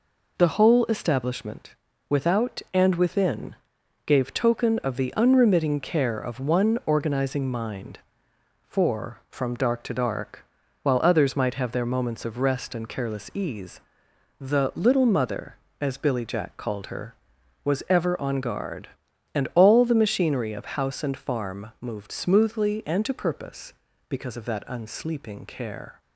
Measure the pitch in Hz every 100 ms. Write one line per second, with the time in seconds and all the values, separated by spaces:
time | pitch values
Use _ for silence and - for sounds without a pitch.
0 | _ _ _ - 175 - 220 240 233 220
1 | - 135 123 123 104 123 - _ _ _
2 | _ 143 165 196 247 - - 185 190 170
3 | 175 - 185 107 - - _ _ _ _
4 | - 143 127 - 233 226 233 220 135 127
5 | 131 - 247 262 233 180 151 147 - 160
6 | 127 107 107 120 139 175 214 226 - 151
7 | 143 139 135 147 135 123 113 98 104 107
8 | _ _ _ _ _ _ _ - 165 107
9 | 101 - _ - 123 120 127 120 - 120
10 | 120 104 104 - _ _ _ _ 143 127
11 | 170 165 139 - 127 127 123 123 120 127
12 | 123 113 117 117 135 131 - 120 113 -
13 | 117 107 - 98 98 107 92 - _ _
14 | _ _ _ _ 131 143 135 - 202 269
15 | 254 180 123 104 - - _ _ 143 127
16 | 147 123 113 113 90 - - 104 101 107
17 | 110 _ _ _ _ _ 143 139 - 180
18 | 175 175 139 139 123 104 82 85 104 _
19 | _ _ _ 147 135 - 190 233 240 226
20 | 214 - 165 135 110 104 - - 135 -
21 | 139 135 - 120 101 95 104 _ 123 110
22 | - - - 196 220 220 208 214 - 185
23 | 214 254 175 - - - - _ _ _
24 | _ 127 131 117 113 107 - 123 110 -
25 | 160 156 - 104 107 - 120 107 - -
26 | _